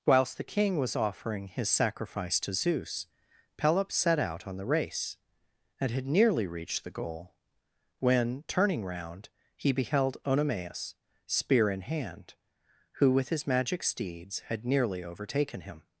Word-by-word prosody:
Whilst 130 0 +5
the - - -4
king 205 -4 +1
was 130 -4 0
offering 105 -1 -2
his 95 - -2
sacrifice 90 -1 +2
to 100 - -3
Zeus 100 - -1 0.5
Pelops 175 +6 +2
set 165 -2 +4
out 85 - -3
on 95 -1 -7
the 95 - -7
race, - - -1 0.6
and 135 -3 0
had 130 +2 -3
nearly 175 - +5
reached 85 -1 -4
the - - -8
goal, 85 +2 -8 0.6
when, 125 +1 +2
turning 185 - +2
round, 90 +1 -8 0.3
he 140 - +2
beheld 135 0 +1
Oenomaus, 135 - -1 0.3
spear 115 -6 +4
in 95 -1 -3
hand, 145 - -6 0.6
who, 135 -2 +5
with 130 0 +2
his 155 -3 -1
magic 130 +6 +1
steeds, 90 +2 -2
had 115 0 -6
nearly 120 -9 +1
overtaken 105 +8 -3
him. 80 0 -13
125 Hz, 145 wpm, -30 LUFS, 95-140 Hz, 0.6 s, Whilst